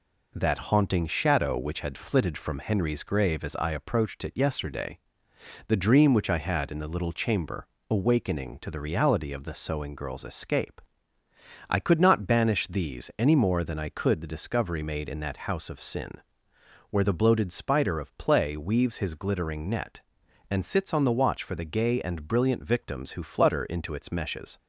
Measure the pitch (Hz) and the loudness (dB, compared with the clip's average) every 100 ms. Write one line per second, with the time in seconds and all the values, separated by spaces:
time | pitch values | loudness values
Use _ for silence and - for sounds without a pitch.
0 | _ _ _ - 85 71 - 104 98 92 | _ _ _ -2 0 0 2 2 4 0
1 | 82 - 151 139 71 64 67 - 73 67 | 0 0 2 2 2 -2 -4 -6 -8 -8
2 | - 139 98 76 - 71 - 104 80 73 | 0 2 2 -4 -6 -6 -2 0 0 -4
3 | - 104 98 78 76 - 82 76 - 117 | -2 0 2 0 -4 -4 -2 -4 -2 -2
4 | 110 - - - 139 - 147 55 50 - | -2 -4 -6 0 -2 0 -6 -6 -8 -10
5 | _ _ _ _ - - - 107 95 135 | _ _ _ _ -20 -20 0 2 6 8
6 | 151 117 - 82 80 82 71 76 78 85 | 8 6 2 -2 0 -2 -2 -6 -4 -2
7 | 85 - - 104 76 - - _ _ 107 | -2 -2 0 0 -2 -8 -10 _ _ 0
8 | 98 120 - 78 64 58 - 78 73 90 | 4 2 0 -4 -4 -10 -8 -6 -4 0
9 | 147 101 73 69 69 - - 78 73 71 | 2 2 -2 -6 -6 -4 -2 -2 -4 -6
10 | 69 65 - - - 143 - - - _ | -6 -6 -4 -4 -2 -2 -4 -12 -20 _
11 | _ _ _ _ - - - 98 - 165 | _ _ _ _ -20 -20 -2 -2 2 4
12 | 185 - 98 117 113 101 - 95 80 64 | 6 4 2 4 4 2 0 -2 -2 -6
13 | - - 123 156 98 87 82 78 76 - | -10 0 4 4 4 2 0 -4 -6 -2
14 | 139 90 80 78 - 120 92 80 78 76 | 0 0 -2 -6 -2 -2 0 -2 -2 -4
15 | 76 73 76 - - 85 - 76 - - | -4 -6 -6 -6 -6 -4 -4 -4 -4 -4
16 | 52 - _ _ _ _ _ - _ 101 | -6 -12 _ _ _ _ _ -20 _ 2
17 | 98 85 110 113 95 - - 147 113 80 | 2 4 4 4 2 -2 0 2 2 -2
18 | 71 - - 143 76 76 80 117 123 - | -6 -6 2 4 2 -4 0 2 2 0
19 | 95 78 98 92 80 78 80 107 - - | -4 -2 -2 -2 -2 -2 -4 -4 -6 -14
20 | _ _ _ _ _ 98 90 190 - 156 | _ _ _ _ _ -2 2 0 0 2
21 | 135 117 127 - - 82 82 110 117 120 | 2 4 2 0 -6 -6 -2 0 0 0
22 | 87 85 76 117 131 127 78 120 - 65 | -2 -4 0 2 2 0 0 -2 -2 -8
23 | 67 - 80 - 165 78 62 87 - 73 | -6 -8 -6 2 4 4 -2 -4 -4 -6
24 | - 87 76 - - - | -4 -4 -4 -6 -10 -12